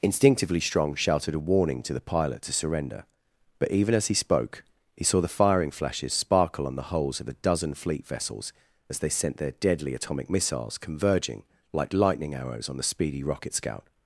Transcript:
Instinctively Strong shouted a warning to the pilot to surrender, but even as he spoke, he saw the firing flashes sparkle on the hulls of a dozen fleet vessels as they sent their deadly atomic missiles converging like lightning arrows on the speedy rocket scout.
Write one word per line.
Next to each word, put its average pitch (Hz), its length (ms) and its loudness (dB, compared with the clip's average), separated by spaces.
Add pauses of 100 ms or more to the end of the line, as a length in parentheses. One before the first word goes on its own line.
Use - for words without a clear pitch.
Instinctively 98 560 4
Strong 73 360 0
shouted 76 400 0
a 78 40 0
warning 78 440 2
to - 100 -6
the 64 80 -4
pilot 80 420 -2
to - 100 -6
surrender, 73 520 -2 (540)
but - 100 2
even 104 240 4
as 107 140 2
he 104 80 2
spoke, - 480 0 (340)
he - 60 -6
saw 92 180 4
the 85 60 0
firing 95 420 4
flashes 67 420 -6
sparkle 87 540 2
on 65 100 -6
the 67 140 -8
hulls 73 300 -2
of - 80 -8
a 65 80 -8
dozen 85 400 0
fleet 78 320 -6
vessels 55 440 -8 (380)
as - 80 -6
they 78 120 -2
sent - 280 -2
their 73 140 -2
deadly 73 420 0
atomic 67 340 -4
missiles 65 520 -2
converging 78 640 0 (280)
like 76 220 -2
lightning 90 400 2
arrows 64 340 -6
on 67 100 -6
the 65 60 -4
speedy 69 400 -2
rocket 71 300 -4
scout. - 380 -6 (140)